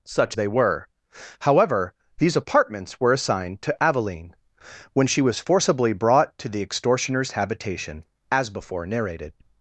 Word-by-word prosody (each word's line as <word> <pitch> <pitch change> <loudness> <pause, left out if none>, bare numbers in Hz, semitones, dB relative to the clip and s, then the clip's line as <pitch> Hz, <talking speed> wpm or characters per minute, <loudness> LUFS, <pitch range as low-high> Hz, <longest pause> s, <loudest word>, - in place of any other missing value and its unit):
Such - - -1
they 105 -2 -1
were, 125 +6 +1 0.5
however, - - +3 0.3
these - - +3
apartments 95 -3 0
were 125 -1 +4
assigned 95 -7 -2
to 145 -1 -2
Aveline, 100 - -1 0.6
when 135 -1 +4
she 145 - +2
was 125 -5 +2
forcibly 135 - +2
brought 120 +8 +3
to 130 - -8
the 105 -1 -5
extortioner's 130 +5 -1
habitation, 95 -7 -6 0.3
as 130 -3 +2
before 100 -4 -9
narrated. 90 -7 -5
115 Hz, 135 wpm, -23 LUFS, 95-130 Hz, 0.6 s, were